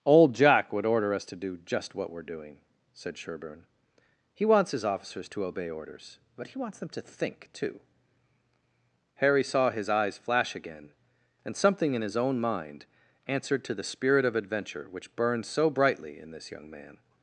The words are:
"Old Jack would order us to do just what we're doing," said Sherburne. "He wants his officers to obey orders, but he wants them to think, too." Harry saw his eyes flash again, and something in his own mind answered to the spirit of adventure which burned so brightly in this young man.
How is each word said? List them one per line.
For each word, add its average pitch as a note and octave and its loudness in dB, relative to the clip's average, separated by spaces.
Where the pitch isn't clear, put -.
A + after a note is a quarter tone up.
"Old D3 8
Jack B2+ 6
would G#2 -2
order A2 2
us G2 -4
to - -14
do F#2 -6
just - -4
what F2+ -6
we're E2+ -10
doing," D2+ -12
said - -12
Sherburne. D#2+ -12
"He G3+ -2
wants G#3+ 6
his A#2 -4
officers G2 -4
to G2+ -4
obey F2+ -4
orders, D2+ -12
but - -12
he C4 -12
wants A#3 -8
them - -8
to A2+ -8
think, - -8
too." - -6
Harry C#3 4
saw C3 2
his G#2 -4
eyes G#2 2
flash A#2+ -2
again, D#2 -14
and A2 -8
something F3 2
in A2+ 0
his G#2 -4
own B2+ 0
mind F2 -4
answered C3+ -2
to A#2+ -4
the G2 -6
spirit C3+ 2
of A2+ 2
adventure G2 -4
which F2+ -12
burned A#2 0
so D#3 2
brightly B2 0
in D#2+ -16
this D#2+ -14
young D2+ -14
man. D2 -18